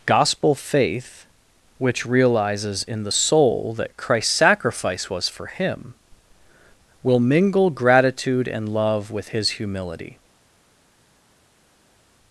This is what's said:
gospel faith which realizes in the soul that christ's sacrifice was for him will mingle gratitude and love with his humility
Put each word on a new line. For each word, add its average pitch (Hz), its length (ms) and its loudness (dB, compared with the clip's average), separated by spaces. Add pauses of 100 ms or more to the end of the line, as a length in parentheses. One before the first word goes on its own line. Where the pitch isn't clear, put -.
gospel 139 480 2
faith 117 640 -2 (560)
which 127 300 -2
realizes 107 800 2
in 107 160 -6
the 101 80 -6
soul 113 640 2
that - 220 -8
christ's - 360 -2
sacrifice 123 760 0
was 90 180 -4
for - 200 -12
him - 460 -8 (1080)
will 127 160 4
mingle 185 500 4
gratitude 127 760 2
and 107 260 -6
love 107 360 0
with 104 200 -8
his 107 220 -2
humility 95 680 -8 (2000)